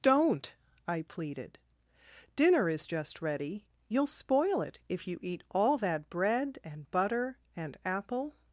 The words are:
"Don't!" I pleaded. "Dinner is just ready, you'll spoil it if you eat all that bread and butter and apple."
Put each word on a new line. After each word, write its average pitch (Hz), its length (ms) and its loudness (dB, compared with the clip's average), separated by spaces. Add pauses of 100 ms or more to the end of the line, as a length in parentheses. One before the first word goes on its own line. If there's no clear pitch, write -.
"Don't!" 269 520 4 (340)
I 165 160 -2
pleaded. 147 560 -8 (760)
"Dinner 294 340 6
is 156 180 -2
just - 360 -4
ready, 151 460 -4 (220)
you'll 269 180 2
spoil 285 540 0
it - 180 -6 (100)
if - 180 -4
you 175 140 -6
eat 180 300 -6
all 233 280 2
that 165 300 -2
bread 233 540 -2
and 151 280 -12
butter 233 460 0 (200)
and 160 280 -8
apple." 247 480 -4 (200)